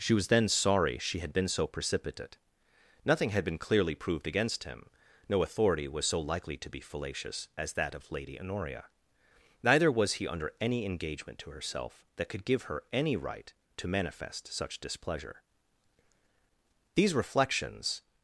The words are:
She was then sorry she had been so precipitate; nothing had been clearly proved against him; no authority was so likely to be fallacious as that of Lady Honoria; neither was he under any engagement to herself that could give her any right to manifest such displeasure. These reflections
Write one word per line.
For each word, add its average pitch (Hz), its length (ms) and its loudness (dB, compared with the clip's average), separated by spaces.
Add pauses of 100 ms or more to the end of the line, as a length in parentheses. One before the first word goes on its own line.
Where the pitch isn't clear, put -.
She - 140 4
was 98 140 2
then 117 180 6
sorry 92 500 4
she - 220 -4
had 85 120 -6
been 92 160 2
so 80 200 0
precipitate; - 720 -4 (640)
nothing 151 240 4
had 98 160 2
been 82 140 -2
clearly 95 340 4
proved 78 320 -2
against 98 380 -2
him; 64 260 -12 (400)
no 95 140 4
authority 85 440 2
was 73 200 -2
so 85 160 2
likely 78 340 -4
to - 140 -12
be 73 100 -8
fallacious - 760 -8
as 80 160 -4
that 73 200 -2
of 71 160 -14
Lady 69 300 -8
Honoria; 92 520 -6 (760)
neither 147 280 8
was 110 220 4
he 92 140 -2
under 78 340 -4
any 117 240 0
engagement 78 540 -4
to - 100 -12
herself - 560 -8 (120)
that - 120 -4
could 92 160 -8
give 127 200 2
her 73 180 -4 (100)
any 139 220 2
right - 400 -8 (220)
to - 100 -4
manifest 90 680 -4
such - 280 -6
displeasure. - 640 -6 (1500)
These 185 200 4
reflections 104 880 0 (220)